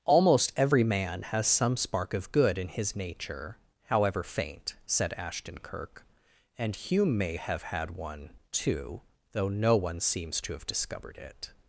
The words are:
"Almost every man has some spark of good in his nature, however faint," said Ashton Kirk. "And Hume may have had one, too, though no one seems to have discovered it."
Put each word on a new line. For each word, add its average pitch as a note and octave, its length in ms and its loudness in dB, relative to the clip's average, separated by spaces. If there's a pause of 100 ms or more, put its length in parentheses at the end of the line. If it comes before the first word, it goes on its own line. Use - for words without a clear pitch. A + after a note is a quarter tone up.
"Almost D#3 500 6
every C#3 280 6
man G2 380 0
has A2 260 -2
some B2 300 2
spark - 380 -4
of - 180 -4
good A2 260 4
in F2+ 120 -4
his - 260 -4
nature, D#2+ 640 -8 (280)
however G2+ 380 2
faint," - 520 -6 (100)
said E2+ 280 0
Ashton F2 440 -8
Kirk. - 480 -12 (520)
"And A2 160 -2
Hume F3+ 440 2
may E2+ 180 0
have E2 280 -4
had D#2+ 260 -4
one, D#2 420 -10 (180)
too, D2+ 520 -4 (320)
though G2+ 160 0
no A2 260 4
one E2+ 240 0
seems E2 420 -4
to - 120 -8
have - 120 -10
discovered - 520 -8
it." - 340 -14 (160)